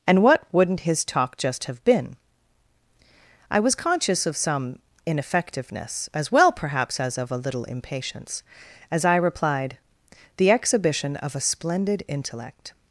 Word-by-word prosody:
"And 185 Hz, +2 st, +7 dB
what 300 Hz, +7 st, +7 dB
wouldn't 185 Hz, 0 st, +3 dB
his 165 Hz, -1 st, +1 dB
talk 125 Hz, 0 st, -1 dB
just 130 Hz, -2 st, -3 dB
have 125 Hz, -3 st, -11 dB
been?" 250 Hz, -, +3 dB, 1.3 s
I 205 Hz, -, +3 dB
was 255 Hz, +4 st, +3 dB
conscious 310 Hz, -, +1 dB
of 165 Hz, -3 st, -3 dB
some 135 Hz, -6 st, -2 dB, 0.3 s
ineffectiveness, 155 Hz, -3 st, -4 dB
as 150 Hz, +7 st, -4 dB
well 345 Hz, +6 st, +8 dB
perhaps 140 Hz, -, -3 dB
as 130 Hz, -1 st, -3 dB
of 125 Hz, 0 st, -5 dB
a 125 Hz, -, -2 dB
little 125 Hz, -2 st, -5 dB
impatience, 130 Hz, +1 st, -8 dB, 0.5 s
as 165 Hz, +1 st, 0 dB
I 175 Hz, 0 st, +6 dB
replied: 150 Hz, -7 st, -1 dB, 0.6 s
"The 190 Hz, +2 st, +6 dB
exhibition 165 Hz, -, +2 dB
of 145 Hz, -1 st, -8 dB
a 140 Hz, -, -5 dB
splendid 195 Hz, +8 st, -1 dB
intellect." 130 Hz, -4 st, -9 dB
155 Hz, 145 wpm, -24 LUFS, 130-185 Hz, 1.3 s, well